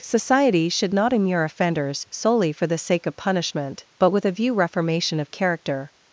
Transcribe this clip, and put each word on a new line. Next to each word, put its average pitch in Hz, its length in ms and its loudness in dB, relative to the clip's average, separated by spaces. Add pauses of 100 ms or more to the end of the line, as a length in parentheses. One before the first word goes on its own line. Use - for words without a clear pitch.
Society 233 640 2
should 180 280 -2
not 220 180 2
immure 185 300 2
offenders 156 640 -2
solely 220 420 0
for 160 140 -2
the 160 140 -2
sake - 260 -2
of 156 100 -4
punishment, 170 720 -4 (140)
but 180 120 6
with 196 140 0
a 196 60 2
view 226 240 -2
reformation 170 640 0
of 147 140 -6
character. 160 580 -2 (220)